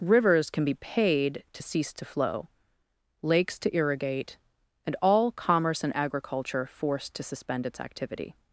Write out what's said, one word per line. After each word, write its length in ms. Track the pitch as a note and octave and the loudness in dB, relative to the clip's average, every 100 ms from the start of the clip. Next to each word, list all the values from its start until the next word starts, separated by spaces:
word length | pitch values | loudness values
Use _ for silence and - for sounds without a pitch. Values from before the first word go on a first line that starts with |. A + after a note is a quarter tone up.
Rivers 480 | E3+ A#3 A3 E3 D3+ | 6 6 8 4 4
can 160 | - | 0
be 80 | D3 | 0
paid 680 | C3+ - - G#3 D3 C#3 C#3+ _ | -2 -4 0 2 2 0 -4 _
to 100 | - | -16
cease 300 | - E3 D3 | -4 -4 -4
to 140 | - | -8
flow, 420 | - - B2 G2 - _ _ _ _ _ _ _ | -10 -2 -2 -2 -8 _ _ _ _ _ _ _
lakes 380 | D#3 E3 F#3 - | 2 2 2 -2
to 160 | - | -2
irrigate, 640 | E3+ D3 C#3 C#3 C3+ - - _ _ _ _ | 0 0 0 -2 -4 -6 -14 _ _ _ _
and 100 | - - | -8 0
all 320 | F#3+ G#3 A#3+ | 4 4 2
commerce 500 | - - E3+ E3 D#3+ | -2 2 2 2 -2
and 100 | D3+ | -4
agriculture 720 | - D3 C#3+ - C3+ C3 C3+ | -2 -4 -4 -6 -6 -4 -6
forced 480 | C3 - D3 C#3 - | -6 -6 -4 -4 -6
to 80 | - | -12
suspend 420 | - C3+ - B2+ | -10 -10 -6 -4
its 160 | B2 - | -6 -8
activity. 520 | B2+ - C3 - - - _ | -12 -10 -8 -8 -10 -12 _